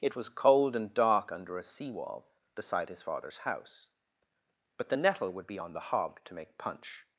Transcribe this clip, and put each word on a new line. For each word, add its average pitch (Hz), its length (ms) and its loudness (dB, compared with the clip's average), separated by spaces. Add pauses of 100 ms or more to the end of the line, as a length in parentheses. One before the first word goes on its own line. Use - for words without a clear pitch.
It 139 140 0
was 120 140 -6
cold 139 460 6
and 110 180 -2
dark 110 380 6
under 90 260 -6
a 90 60 -6
seawall 92 640 -8 (300)
beside 87 340 -2
his 90 140 -14
father's 69 360 -6
house. - 480 -8 (880)
But - 120 -4
the 135 80 2
nettle 147 360 2
would 92 180 -10
be 101 120 -8
on 87 160 -8
the 80 60 -6
hob 92 460 -2
to 92 100 -14
make 78 220 -14
punch. - 480 -10 (140)